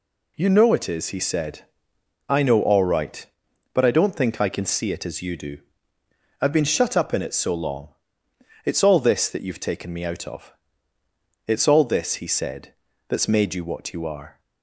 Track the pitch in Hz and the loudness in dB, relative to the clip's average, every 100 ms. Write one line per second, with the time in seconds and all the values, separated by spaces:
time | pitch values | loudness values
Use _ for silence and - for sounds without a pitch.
0 | _ _ _ - 190 196 233 170 - 82 | _ _ _ -2 4 6 6 4 0 -4
1 | - 95 - 87 76 - _ _ _ _ | -4 -6 -4 -4 -4 -10 _ _ _ _
2 | _ _ - 139 135 110 - 101 92 82 | _ _ -2 0 4 4 4 2 4 0
3 | 76 - - _ _ _ _ - 127 139 | -2 -10 -20 _ _ _ _ 2 4 4
4 | 202 - 123 - 101 - 98 - 110 82 | 2 0 -2 0 -2 0 -4 -2 -4 -4
5 | 90 82 90 85 73 71 _ _ _ _ | -6 -6 -6 -6 -8 -12 _ _ _ _
6 | _ _ _ _ 139 156 151 - 247 185 | _ _ _ _ 0 0 0 0 2 2
7 | - 101 87 - - 85 78 71 76 _ | 0 -2 -2 -4 -2 -2 -4 -8 -12 _
8 | _ _ _ _ _ - - 131 196 180 | _ _ _ _ _ -8 -4 2 4 6
9 | 120 104 - - 92 87 - 85 87 85 | 4 2 -2 -4 -8 -6 -6 -6 -6 -6
10 | 85 85 - 60 - _ _ _ _ _ | -6 -6 -10 -12 -16 _ _ _ _ _
11 | _ _ _ _ - 110 - 151 127 95 | _ _ _ _ -4 0 4 4 4 0
12 | - - 87 - 71 69 - _ _ _ | -2 -8 -4 -4 -4 -8 -16 _ _ _
13 | _ 87 - 107 101 90 82 76 - 85 | _ -4 2 2 2 -2 -6 -8 -8 -8
14 | 80 73 71 _ _ _ | -8 -8 -14 _ _ _